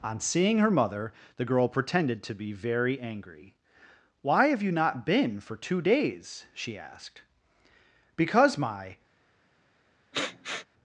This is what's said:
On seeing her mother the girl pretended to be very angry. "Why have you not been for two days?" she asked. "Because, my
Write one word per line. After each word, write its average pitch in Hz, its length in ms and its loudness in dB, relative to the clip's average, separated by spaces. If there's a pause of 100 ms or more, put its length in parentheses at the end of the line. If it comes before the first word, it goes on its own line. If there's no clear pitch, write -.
On 110 160 -4
seeing 196 380 2
her 214 140 6
mother 113 420 2 (240)
the 127 80 -2
girl 127 220 4
pretended 127 560 0
to 110 120 -8
be 104 180 -8
very 120 460 -2
angry. 98 540 -12 (720)
"Why 175 240 4
have 254 160 0
you 196 80 0
not 160 340 -2
been 143 340 0
for 110 160 -14
two 180 240 -4
days?" 165 760 -2
she 113 200 -10
asked. - 460 -18 (960)
"Because, 208 400 4
my 101 400 -6 (1900)